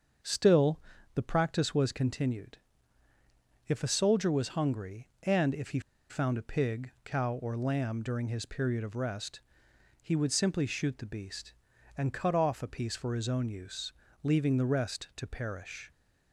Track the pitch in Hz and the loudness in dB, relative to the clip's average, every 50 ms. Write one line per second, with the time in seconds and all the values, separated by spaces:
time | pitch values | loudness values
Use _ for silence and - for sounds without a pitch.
0 | _ _ _ _ _ - - - - 196 180 151 139 151 156 - - - - - | _ _ _ _ _ -6 -4 6 8 8 8 10 8 4 2 0 -8 -20 -20 -20
1 | - _ - 143 - - - 165 165 160 - - 143 - - 147 135 127 - - | -20 _ -4 -4 -2 2 2 2 2 2 0 0 0 2 2 2 2 2 0 0
2 | 135 127 - - 147 127 120 104 98 - - - _ _ _ _ _ _ _ _ | 0 0 0 0 -2 -2 -2 -4 -8 -14 -20 -20 _ _ _ _ _ _ _ _
3 | _ _ _ _ _ _ _ _ _ _ _ _ _ - 151 - - 135 - - | _ _ _ _ _ _ _ _ _ _ _ _ _ -4 -2 -2 0 -2 0 2
4 | 190 196 220 202 - 180 151 139 123 - - 165 151 143 123 107 98 95 98 110 | 4 4 4 4 4 2 2 2 0 0 -2 0 2 2 0 -2 -4 -8 -10 -12
5 | 127 _ _ _ - 190 196 185 156 139 - 151 131 - - 131 - _ _ _ | -14 _ _ _ -2 2 2 4 2 2 0 -2 -6 -4 -4 -4 -4 _ _ _
6 | _ _ - - 139 127 123 113 - - - 156 139 120 113 117 127 127 _ _ | _ _ -4 -2 0 0 0 -2 -4 -4 0 0 0 0 0 -4 -6 -10 _ _
7 | _ - - 139 127 120 120 131 127 117 117 117 120 131 139 139 131 113 110 113 | _ -6 -2 -2 -2 -2 -2 -4 -4 -4 -4 -2 0 0 0 0 -2 -2 -2 -4
8 | 110 127 120 120 120 110 117 117 - - - - 135 127 120 113 110 107 101 120 | -2 -2 -2 -2 -2 -2 -4 -4 -6 -8 -4 0 0 0 0 0 -2 -4 -4 -4
9 | 131 120 98 104 - - - - _ _ _ _ _ _ _ _ _ _ _ _ | -4 -4 -4 -6 -8 -10 -12 -16 _ _ _ _ _ _ _ _ _ _ _ _
10 | _ - 165 151 147 143 - - 202 190 - 175 147 123 - - - 143 131 - | _ 0 2 2 2 2 2 2 2 2 2 0 -2 -2 -2 -2 -2 -2 -2 -4
11 | 117 104 113 107 98 95 - - - - - _ _ _ _ _ - - - - | -10 -8 -8 -10 -8 -10 -12 -14 -14 -16 -20 _ _ _ _ _ -20 -14 -6 -2
12 | 139 131 - - - 180 170 170 160 151 131 - - 110 - - 120 113 - - | -2 -2 -2 0 0 2 2 4 2 2 0 -4 -8 -8 -4 -4 -4 -4 -4 -4
13 | - 123 120 117 110 123 127 127 123 113 104 95 92 98 - - - - _ - | -4 -2 -2 -2 0 0 0 0 0 -2 -4 -8 -10 -10 -10 -10 -10 -10 _ -16
14 | _ _ - _ - 143 156 156 143 143 135 127 127 123 139 139 120 - - - | _ _ -20 _ 0 2 2 4 4 4 4 4 4 2 2 0 0 -2 -6 -10
15 | - - _ - - - - - 123 110 101 90 92 - - - - - _ _ | -12 -14 _ -12 -10 -10 -6 -6 -6 -6 -6 -8 -10 -14 -14 -14 -16 -18 _ _
16 | _ _ _ _ _ _ | _ _ _ _ _ _